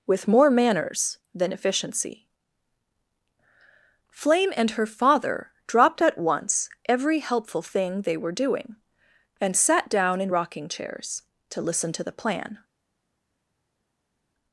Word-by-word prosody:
With 190 -2 0
more 255 +8 +7
manners 245 -3 +1
than 185 -1 -2
efficiency 195 0 -3 1.8
Flame 345 +6 +2
and 225 -1 +2
her 220 0 -2
Father 290 - +1 0.2
dropped 260 +9 +5
at 320 -3 +4
once 170 +7 0 0.2
every 285 +6 +2
helpful 230 - -4
thing 190 +2 -3
they 165 -4 -2
were 170 +1 -6
doing 255 0 -3 0.6
and 195 -2 -1
sat 330 +2 +5
down 185 -2 +1
in 195 -1 -3
rocking 170 -4 -3
chairs - - -8 0.3
to - - -7
listen 165 0 -2
to - - -5
the - - -9
plan. - - -6
215 Hz, 120 wpm, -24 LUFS, 180-270 Hz, 1.8 s, more